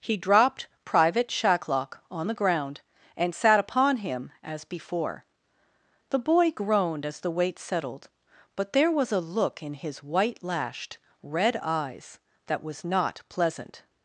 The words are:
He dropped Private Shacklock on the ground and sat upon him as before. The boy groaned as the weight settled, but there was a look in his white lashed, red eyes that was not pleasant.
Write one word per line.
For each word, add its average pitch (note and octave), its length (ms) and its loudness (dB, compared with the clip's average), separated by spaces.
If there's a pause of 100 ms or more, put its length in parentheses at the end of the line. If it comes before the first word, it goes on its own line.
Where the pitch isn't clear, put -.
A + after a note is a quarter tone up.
He G#3+ 160 -2
dropped G3+ 500 4 (160)
Private F3+ 460 2
Shacklock D#3+ 680 0 (100)
on F3 200 -4
the A3+ 60 -2
ground D#3+ 460 -2 (380)
and F3 180 0
sat G#3+ 260 6
upon B3+ 400 2
him C#3 340 -6 (120)
as D#3 220 -8
before. D#3+ 580 -6 (840)
The C4+ 100 0
boy E4 320 4
groaned F#3+ 540 0
as D3 160 -6
the E3+ 100 -2
weight F3+ 260 0
settled, C#3+ 520 -6 (460)
but G3 180 -4
there D#4 180 4
was C#4 200 0
a G3 80 2
look E3+ 440 -2
in D3 100 -8
his C#3 300 -8
white F3+ 400 -2
lashed, D3+ 540 -6 (260)
red F3 380 0
eyes D3+ 580 -6 (280)
that D#3 140 -2
was D3+ 220 -10
not F3 460 0
pleasant. - 540 -4 (200)